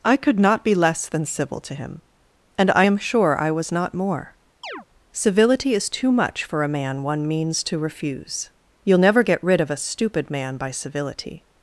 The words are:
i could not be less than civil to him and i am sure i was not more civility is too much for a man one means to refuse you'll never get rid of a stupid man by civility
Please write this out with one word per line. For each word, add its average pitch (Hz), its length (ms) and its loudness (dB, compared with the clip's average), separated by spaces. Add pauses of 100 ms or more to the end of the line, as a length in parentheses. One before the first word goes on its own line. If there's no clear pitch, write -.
i 240 140 4
could 247 220 0
not 202 240 4
be 214 100 2
less 170 340 2
than 160 180 -4
civil - 360 -6
to - 140 -12
him 139 300 -14 (540)
and 190 140 4
i 185 140 4
am 202 160 4
sure 185 420 2
i 156 100 0
was 160 220 -4
not 175 220 -2
more 180 420 -4 (760)
civility 226 640 2
is 202 140 -2
too - 220 0
much - 340 0
for 151 200 -2
a 147 40 0
man 139 360 -4
one 151 240 -2
means 160 360 -2
to 170 140 -4
refuse 151 720 -8 (340)
you'll 185 140 6
never 208 240 6
get 180 220 0
rid 180 160 4
of 156 100 -2
a 147 60 -2
stupid 170 540 -4
man 135 280 -6
by 131 140 -6
civility 147 720 -8 (200)